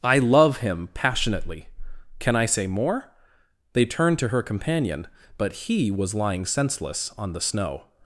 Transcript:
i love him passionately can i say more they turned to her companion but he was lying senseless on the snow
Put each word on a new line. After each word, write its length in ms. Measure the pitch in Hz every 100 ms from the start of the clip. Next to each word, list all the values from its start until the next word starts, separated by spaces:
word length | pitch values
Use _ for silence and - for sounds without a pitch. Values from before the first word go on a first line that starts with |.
i 140 | 123 139
love 380 | 120 139 156 131
him 320 | 107 85 87
passionately 720 | - 131 - - 95 87 80 - - - - - -
can 160 | -
i 100 | 117
say 220 | 113 - 95
more 440 | 95 147 247 - _ _ _ _ _ _
they 120 | 123
turned 340 | 120 - 170 165
to 100 | 120
her 140 | 123
companion 640 | - 104 - 165 113 73 85 - - -
but 160 | 101
he 380 | - - 226 113
was 220 | 98 95
lying 320 | 107 104 92
senseless 680 | 92 - 139 - 71 - - -
on 160 | 101
the 80 | 82
snow 440 | - 107 90 67 - _